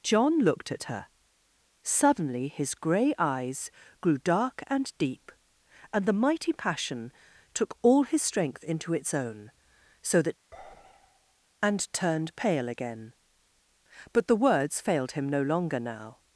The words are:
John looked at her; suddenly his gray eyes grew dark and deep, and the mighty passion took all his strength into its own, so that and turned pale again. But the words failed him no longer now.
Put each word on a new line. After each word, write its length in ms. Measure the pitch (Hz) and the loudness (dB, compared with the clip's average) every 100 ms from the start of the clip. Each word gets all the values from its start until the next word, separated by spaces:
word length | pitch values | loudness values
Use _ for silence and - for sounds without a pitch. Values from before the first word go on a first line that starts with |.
John 360 | - 214 277 320 | 2 4 4 4
looked 320 | 190 - - | 2 2 -6
at 140 | - | -10
her; 220 | - 110 - _ _ _ _ _ _ _ | -8 -8 -10 _ _ _ _ _ _ _
suddenly 640 | - - 285 285 151 123 139 | -2 4 4 4 -2 -4 -6
his 260 | - 139 | -4 -4
gray 400 | - 160 185 269 - | -2 0 2 2 2
eyes 500 | 160 131 127 135 - - - _ | 0 0 -4 -8 -12 -16 -20 _
grew 160 | 175 139 | 0 0
dark 460 | - 175 254 - | 2 0 0 -6
and 260 | - 277 269 _ | -4 -4 -4 _
deep, 340 | 135 127 - _ _ _ _ - - | -4 -4 -16 _ _ _ _ -20 -6
and 140 | 214 196 | -2 0
the 120 | 202 | 2
mighty 340 | 262 320 - | 2 0 -2
passion 600 | 311 190 - - 123 117 _ - - _ | -2 -4 -4 -6 -8 -10 _ -20 -20 _
took 240 | - 233 - | -6 -6 2
all 200 | 240 277 | 4 6
his 200 | 269 311 | 4 0
strength 400 | - - 156 - | 0 -2 -2 -4
into 320 | - 160 - | -6 -6 -2
its 180 | 160 143 | -4 -2
own, 380 | 147 123 107 104 _ _ _ _ _ | -4 -4 -8 -18 _ _ _ _ _
so 220 | - 175 | 2 4
that 140 | 127 - _ - - - - - _ _ _ _ _ _ | 2 -4 _ -18 -18 -20 -20 -20 _ _ _ _ _ _
and 260 | 208 202 - | 0 0 -4
turned 420 | - 180 160 160 | -2 -2 0 -4
pale 320 | - 226 151 120 | -2 0 0 -2
again. 460 | 120 123 113 113 _ _ _ _ _ _ _ _ - - | -6 -8 -8 -16 _ _ _ _ _ _ _ _ -20 0
But 140 | 233 | 0
the 100 | - | 4
words 460 | 220 262 160 139 - | 4 6 4 2 -2
failed 300 | - 160 127 | 0 0 0
him 180 | 151 139 | -4 -2
no 140 | 143 | 0
longer 360 | 139 165 170 135 | 2 0 0 -4
now. 420 | 120 110 110 - _ | -6 -10 -14 -18 _